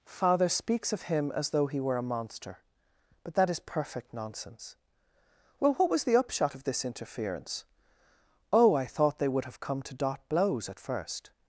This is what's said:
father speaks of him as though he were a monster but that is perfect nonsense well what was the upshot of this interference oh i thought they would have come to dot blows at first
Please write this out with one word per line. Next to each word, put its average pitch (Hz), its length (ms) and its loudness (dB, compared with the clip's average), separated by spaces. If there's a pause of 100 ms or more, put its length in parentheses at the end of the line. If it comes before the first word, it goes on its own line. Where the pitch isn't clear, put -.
father 180 440 2
speaks - 420 -2
of 202 120 -4
him 147 280 0
as - 180 -4
though 147 180 2
he 139 120 -2
were 131 180 0
a 123 60 -2
monster 117 600 -8 (600)
but 170 120 -10
that 185 160 4
is 165 80 -4
perfect - 540 -6
nonsense 110 640 -10 (840)
well 285 140 4
what 359 180 2
was 320 140 0
the 233 100 4
upshot 240 400 2
of 135 80 -12
this - 200 -2
interference 107 840 -6 (840)
oh 226 220 8
i 135 140 0
thought 151 320 2
they 143 100 2
would 131 160 2
have - 160 -14
come 135 220 -4
to - 120 -10
dot 135 360 -2
blows 156 400 0
at 98 100 -12
first - 520 -6 (160)